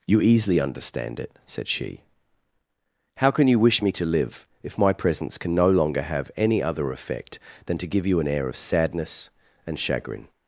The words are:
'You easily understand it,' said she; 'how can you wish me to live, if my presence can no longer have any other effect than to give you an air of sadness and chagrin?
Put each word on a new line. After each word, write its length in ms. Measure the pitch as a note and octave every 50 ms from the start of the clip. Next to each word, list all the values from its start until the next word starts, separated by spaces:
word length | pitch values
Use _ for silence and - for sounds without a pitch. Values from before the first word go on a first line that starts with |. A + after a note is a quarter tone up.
| _
'You 120 | - G2+ G#2+
easily 380 | E2 A2+ A#2 A2+ G#2 G2+ F2 D#2+
understand 600 | C#2 C#2 B1 - - - - C2 A#1 A1+ A#1 -
it,' 180 | C2+ - _ _ _
said 220 | - - - A1
she; 340 | - - - A#1 G1+ G1+ - _ _ _ _ _ _ _ _ _ _ _ _ _ _ _ _ _ _ _ _ _ _ _
'how 120 | - C3 C#3
can 160 | C3 - C#3+
you 120 | C3 B2 A2
wish 240 | A2 A#2+ A2+ -
me 100 | G#2 G2
to 120 | - - F2+
live, 420 | E2 E2 D#2+ C2+ A1+ - - - _ _ _
if 160 | - F#2 - -
my 140 | G2+ G2
presence 440 | G2 - - F2+ D#2 - D#2+ - -
can 180 | - - F2 E2+
no 140 | F2 F2 F#2
longer 340 | F#2+ F2+ D#2 D#2 D2 C#2+
have 280 | D2+ D#2+ D#2+ C#2+ C#2+ - -
any 260 | - A2 A2 A2+ G2
other 280 | C2+ E2 D#2 D2+ D2 C2+
effect 460 | B1+ - - - C2+ A#1+ - - - - _ - - - -
than 120 | - F2 -
to 80 | F#2
give 200 | D#2+ E2+ G2+ F2
you 140 | G2 F#2 E2+
an 60 | D2+ C#2+
air 180 | D2 D2 C2+
of 100 | B1+ C2
sadness 720 | - - - F#2+ E2 D#2+ D#2 E2 E2+ D#2+ - - - - - _ _ _ _ _ _ _
and 120 | E2 D#2 -
chagrin? 500 | - - D2 A#1 - - G#1+ G#1 G#1+ - _ _ _